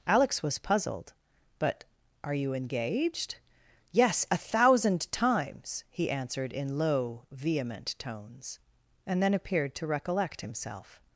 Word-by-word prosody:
Alex 240 +8 +5
was 150 -3 0
puzzled. 200 0 -1 0.5
"But - - -1 0.4
are 145 - -3
you 140 -2 -1
engaged?" 130 - -2 0.6
"Yes, 245 -1 +6
a 190 - +4
thousand 225 -4 +5
times!" 245 +2 0
he 170 -2 -2
answered 130 -1 -3
in 140 +1 -4
low, 125 -6 -1
vehement 135 -4 -3
tones, 120 +1 -10 0.5
and 185 -1 0
then 195 0 +4
appeared 165 -8 -1
to 160 - -5
recollect 175 +4 -2
himself. - - -7
155 Hz, 125 wpm, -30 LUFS, 130-195 Hz, 0.6 s, Yes